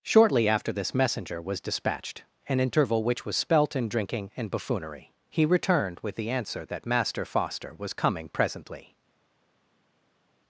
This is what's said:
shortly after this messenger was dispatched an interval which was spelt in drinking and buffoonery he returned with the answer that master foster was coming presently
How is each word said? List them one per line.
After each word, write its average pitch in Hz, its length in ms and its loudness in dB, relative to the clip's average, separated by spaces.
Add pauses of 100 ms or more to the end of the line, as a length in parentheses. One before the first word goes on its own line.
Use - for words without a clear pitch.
shortly 156 440 6
after 107 240 2
this 98 220 -4
messenger 98 480 0
was 95 200 -4
dispatched - 600 -4 (240)
an 131 120 0
interval 117 440 2
which 120 220 -2
was 101 120 -4
spelt 151 380 2
in 123 120 0
drinking 104 480 -4
and 110 160 -4
buffoonery 80 600 -4 (220)
he 156 120 4
returned 151 560 0
with 104 140 -4
the 110 140 -4
answer 113 360 -4
that 82 200 -8
master 117 380 0
foster 85 540 -2
was 98 160 -6
coming 90 340 -2
presently - 720 -4 (1500)